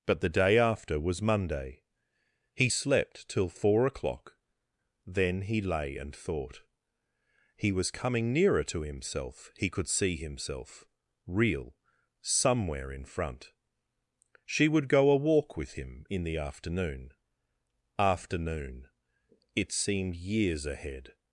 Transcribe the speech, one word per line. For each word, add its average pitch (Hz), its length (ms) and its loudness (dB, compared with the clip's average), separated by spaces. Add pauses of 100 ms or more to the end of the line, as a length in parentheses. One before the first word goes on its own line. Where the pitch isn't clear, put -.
But 90 160 2
the 92 80 2
day 95 280 6
after 113 420 2
was 85 220 0
Monday. 85 640 -2 (680)
He 127 160 2
slept - 600 0
till 92 220 0
four 107 360 4
o'clock. - 520 -6 (680)
Then 92 360 0
he 107 200 -2
lay 78 360 -2
and 71 180 -10
thought. - 460 -6 (960)
He 104 160 0
was 92 180 -2
coming 120 400 -2
nearer 147 340 2
to 82 180 -6
himself, 69 760 -10
he 98 120 -2
could 90 200 -4
see 92 260 0
himself, 71 680 -10 (420)
real, 87 480 0 (460)
somewhere 82 680 0
in 69 120 -10
front. 73 480 -6 (920)
She - 240 2
would 151 180 2
go 139 240 6
a 139 60 6
walk 147 400 2
with 71 160 -8
him 65 360 -12
in 92 140 -2
the 80 140 -2
afternoon. 73 720 -4 (880)
Afternoon! 80 880 0 (680)
It 101 180 -2
seemed 95 420 -2
years 87 500 0
ahead. 69 500 -10 (180)